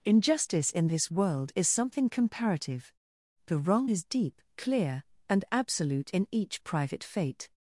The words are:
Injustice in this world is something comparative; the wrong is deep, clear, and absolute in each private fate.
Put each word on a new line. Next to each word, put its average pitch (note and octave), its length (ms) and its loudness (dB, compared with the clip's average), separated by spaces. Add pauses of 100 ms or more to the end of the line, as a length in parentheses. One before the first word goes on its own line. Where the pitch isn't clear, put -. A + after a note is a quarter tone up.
Injustice G#3+ 680 4
in E3 160 2
this D#3+ 240 0
world E3 440 0
is - 140 0
something B3+ 400 0
comparative; G3 840 -2 (540)
the D#3 140 0
wrong G#3+ 320 2
is F#3+ 160 -2
deep, A3+ 360 -4 (140)
clear, E3 480 -2 (240)
and G3 240 2
absolute D3 600 -2
in F#3+ 180 0
each A3 320 -4
private D3 400 -4
fate. - 460 -6 (220)